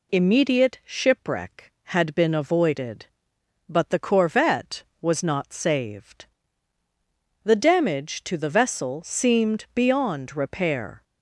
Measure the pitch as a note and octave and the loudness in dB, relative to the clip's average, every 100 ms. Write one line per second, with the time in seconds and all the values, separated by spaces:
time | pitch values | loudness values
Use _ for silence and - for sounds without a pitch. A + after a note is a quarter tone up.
0 | _ F#3+ F3+ A#3+ C#4 B3+ B3+ - - - | _ 0 4 2 2 2 2 0 -14 -2
1 | C4 B3+ - A2+ F2+ - - _ - F#3 | 0 0 -2 -6 -8 -16 -20 _ -4 0
2 | D#3+ D3+ E3 D#3 C#3 E3+ E3+ C#3 B2 G#2 | 0 0 0 0 0 0 2 0 -8 -12
3 | - _ _ _ _ _ - E3 - F3 | -18 _ _ _ _ _ -4 -2 0 -4
4 | - G3 E3+ A#3 D#4 C#3 - - _ _ | 2 2 4 2 2 0 -6 -16 _ _
5 | E3 D#3+ F3 C#3+ - - F3 D3 A#2 G#2 | -2 0 0 -2 -6 -6 -2 -2 -4 -12
6 | - _ - _ _ _ _ _ _ _ | -20 _ -20 _ _ _ _ _ _ _
7 | _ _ _ _ G3+ A3 D4 F4+ B3+ C#3 | _ _ _ _ 0 4 4 4 2 -2
8 | D3+ - - E3+ D3+ F#3 B3+ - C3 C#3+ | -6 -12 -8 -4 0 2 2 -2 -6 -8
9 | - - B3 A#3 A3 G#3+ - - B3 C4+ | -8 -2 2 2 2 -2 -6 0 2 2
10 | B3 D3 B2+ D3 - - F3 C#3 G2+ G#2 | -2 -4 -8 -6 -6 -2 -2 -2 -6 -14
11 | _ _ | _ _